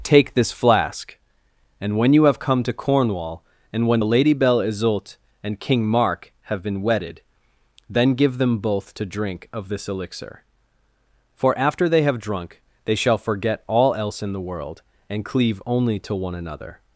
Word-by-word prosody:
Take 145 Hz, -2 st, +6 dB
this 120 Hz, -3 st, +2 dB
flask, -, -, +1 dB, 0.6 s
and 105 Hz, +1 st, -3 dB
when 120 Hz, +5 st, +4 dB
you 150 Hz, +1 st, +8 dB
have 145 Hz, -3 st, +5 dB
come 130 Hz, -3 st, +1 dB
to 125 Hz, -, -3 dB
Cornwall, 105 Hz, -, -1 dB, 0.3 s
and 115 Hz, +2 st, 0 dB
when 115 Hz, -1 st, +3 dB
the 110 Hz, -, +1 dB
Lady 135 Hz, +7 st, +4 dB
Belle 125 Hz, -3 st, +4 dB
Isoult 110 Hz, -1 st, -2 dB, 0.3 s
and 105 Hz, -1 st, -6 dB
King 120 Hz, -5 st, 0 dB
Mark 120 Hz, +2 st, 0 dB
have 105 Hz, -4 st, -6 dB
been 100 Hz, -2 st, -5 dB
wedded, 110 Hz, -3 st, -1 dB, 0.7 s
then 125 Hz, +2 st, +3 dB
give 135 Hz, -1 st, +2 dB
them 125 Hz, -4 st, +1 dB
both 100 Hz, -1 st, -3 dB
to 105 Hz, -, -5 dB
drink 100 Hz, -2 st, -7 dB
of 105 Hz, -4 st, -9 dB
this 100 Hz, -1 st, -7 dB
elixir; 95 Hz, -3 st, -9 dB, 0.9 s
for 130 Hz, -1 st, +1 dB
after 150 Hz, +6 st, +1 dB
they 165 Hz, -1 st, +4 dB
have 140 Hz, -4 st, +1 dB
drunk 100 Hz, -6 st, -8 dB, 0.2 s
they 110 Hz, -, +1 dB
shall 115 Hz, 0 st, +3 dB
forget 110 Hz, +1 st, -3 dB
all 120 Hz, +6 st, +4 dB
else 105 Hz, -1 st, -5 dB
in 100 Hz, -2 st, -5 dB
the 95 Hz, -2 st, -7 dB
world 90 Hz, -2 st, -9 dB, 0.3 s
and 105 Hz, 0 st, -6 dB
cleave 115 Hz, -7 st, 0 dB
only 120 Hz, -3 st, 0 dB
to 105 Hz, -, -6 dB
one 95 Hz, -2 st, -5 dB
another. 85 Hz, -4 st, -11 dB
110 Hz, 175 wpm, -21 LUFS, 100-125 Hz, 0.9 s, you